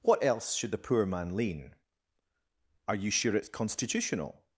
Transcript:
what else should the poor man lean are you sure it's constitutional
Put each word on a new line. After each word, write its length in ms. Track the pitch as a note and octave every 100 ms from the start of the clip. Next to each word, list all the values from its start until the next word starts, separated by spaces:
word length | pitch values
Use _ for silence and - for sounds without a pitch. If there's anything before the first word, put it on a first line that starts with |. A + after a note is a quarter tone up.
what 220 | - A3
else 300 | C#3 A2+ -
should 180 | - A2+
the 80 | G#2
poor 280 | - A#2+ G2
man 300 | F2+ F2 F#2+
lean 400 | A2+ D2+ C2 - _ _ _ _ _ _ _ _ _ _ -
are 80 | G2+
you 140 | G#2
sure 260 | - A#2 G#2
it's 120 | -
constitutional 920 | - A2+ - B2+ A3+ A3+ G#2 C#2+ - _